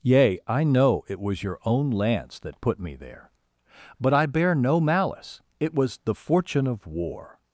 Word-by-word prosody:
Yea, 130 -7 +5
I 145 - +1
know 135 -4 +4
it 100 - -8
was 100 -2 -4
your 95 -3 -6
own 130 +5 +1
lance 105 +1 -1
that - - -13
put - - -1
me 85 -6 -10
there. - - -19 0.7
But 130 +2 +2
I 145 +2 +5
bear 165 +4 +2
no 140 +5 +3
malice, 170 +5 -1 0.2
it 155 +1 -2
was 130 -5 0
the 110 - -1
fortune 165 - 0
of 115 -8 -5
war. 85 +1 -9
130 Hz, 185 wpm, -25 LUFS, 100-150 Hz, 0.7 s, Yea